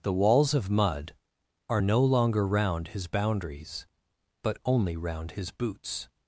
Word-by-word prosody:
The 100 - -1
walls 120 +10 +5
of 120 -9 0
mud 95 -8 0 0.6
are 105 - +1
no 105 +4 +3
longer 120 -6 +3
round 95 -5 0
his 100 -4 -7
boundaries, 85 -8 -4 0.6
but - - -1
only 115 -10 +1
round 80 -1 -6
his 95 -2 -6
boots. 115 -3 -5
100 Hz, 145 wpm, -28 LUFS, 85-110 Hz, 0.6 s, walls